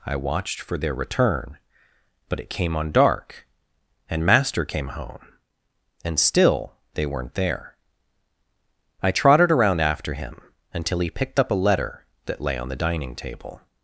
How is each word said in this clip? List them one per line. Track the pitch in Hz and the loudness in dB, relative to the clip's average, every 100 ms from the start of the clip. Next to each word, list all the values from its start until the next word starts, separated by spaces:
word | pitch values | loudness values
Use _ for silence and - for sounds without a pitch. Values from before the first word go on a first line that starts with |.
I | - | -4
watched | 69 69 80 - - | -4 -2 -4 -4 -10
for | - 82 | -8 -4
their | 76 | -4
return, | 65 67 - 123 73 - 78 _ _ _ _ _ _ _ | -4 -4 0 2 0 -6 -16 _ _ _ _ _ _ _
but | 87 | -8
it | - | -6
came | - 85 | -4 -2
on | 80 78 | 0 0
dark | 123 139 58 - - _ _ _ _ _ _ _ | 4 4 2 -8 -20 _ _ _ _ _ _ _
and | 80 | -2
master | 82 120 135 - | 4 4 2 -4
came | 73 76 67 | -4 -6 -6
home, | - 67 - - _ _ _ _ _ _ _ | -10 -12 -14 -20 _ _ _ _ _ _ _
and | 87 80 | -4 0
still | - 175 170 69 52 _ _ | 2 4 4 4 -6 _ _
they | - 76 | -4 -4
weren't | 69 64 | -4 -6
there. | - 92 60 - _ _ _ _ _ _ _ _ _ _ _ _ _ | -4 -2 -4 -10 _ _ _ _ _ _ _ _ _ _ _ _ _
I | 95 | -2
trotted | - 139 151 170 | 4 6 6 6
around | 151 104 85 | 4 4 4
after | 76 76 - | 0 0 -6
him | 71 65 - - _ _ | -6 -8 -12 -20 _ _
until | 85 82 87 | -6 -4 -2
he | 85 | -2
picked | - 131 - | -2 -2 0
up | 131 | 2
a | |
letter | 101 98 87 58 - _ _ - | 2 4 2 0 -8 _ _ -8
that | - | -4
lay | 71 64 | -4 -4
on | 64 | -4
the | 67 | -4
dining | 82 85 65 | -2 -2 -6
table. | 58 65 58 - - _ _ | -10 -12 -12 -14 -16 _ _